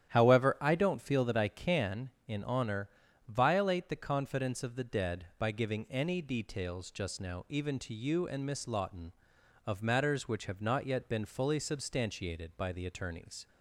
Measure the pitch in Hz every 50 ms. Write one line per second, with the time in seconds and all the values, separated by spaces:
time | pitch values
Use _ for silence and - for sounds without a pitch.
0 | _ _ - 120 117 123 127 123 123 135 - - 143 147 170 170 202 190 156 127
1 | - - 143 135 127 120 110 113 107 101 - - - 175 180 156 113 95 95 110
2 | 131 127 _ _ _ - 110 101 - 120 123 131 127 110 101 98 101 - - -
3 | _ _ _ _ _ - 107 120 123 143 170 196 202 190 185 180 175 - 156 -
4 | - - 143 139 135 - - 135 131 127 123 - - 120 120 127 123 117 - 107
5 | 92 87 87 90 85 85 - _ 113 110 107 107 117 104 107 104 110 - 127 131
6 | 147 175 180 180 151 123 127 117 104 - - 101 92 90 87 95 90 - _ -
7 | 101 92 - - 98 90 90 90 - _ 147 143 143 147 139 123 - - 113 107
8 | 120 143 156 175 180 - - 139 139 139 143 - - - 113 104 95 95 101 87
9 | 85 82 - _ _ _ _ _ _ - _ - _ 110 104 95 110 113 120 131
10 | 139 147 143 127 - - 110 101 - - 95 95 107 110 127 143 - 131 131 123
11 | - - 117 110 104 - - - 131 143 156 147 - - 156 139 - - - 139
12 | 117 104 - - 98 87 82 80 85 80 - - 98 92 87 90 90 90 - -
13 | 98 87 82 - - - - - - _ _ _